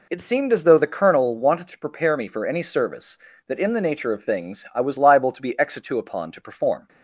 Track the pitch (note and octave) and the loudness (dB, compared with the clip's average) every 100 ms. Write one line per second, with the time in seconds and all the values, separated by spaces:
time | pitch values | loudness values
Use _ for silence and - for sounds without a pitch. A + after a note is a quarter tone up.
0 | _ F3+ - B3+ C#4 G#3+ E3 D#3 D3+ - | _ -10 -2 -2 0 2 6 6 6 2
1 | G3 D3+ B2 A2+ C3 E3+ F3+ - D3 - | 4 4 2 2 0 0 -6 -12 -12 -2
2 | D#3+ D3 G2+ G#2+ G2+ E3 E3 C#3+ A#2 - | -2 -2 -4 -6 -4 -4 -2 -2 -2 -4
3 | - - - _ - C3+ G3 A#3 F3 D3 | -8 -10 -16 _ -10 -4 -2 -2 -2 -4
4 | B2 G#2 - G2+ F2 - - A#2+ C3 C3 | -4 -4 -4 -4 -6 -12 -8 -4 -4 4
5 | C#3+ C#3 C3 - C3 - D3 C3+ - B2 | 6 6 4 -4 -6 -2 -4 -4 -6 -6
6 | - F#2+ E2 - - - C#3 F#2+ _ _ | -4 -8 -8 -12 -20 -4 -2 -2 _ _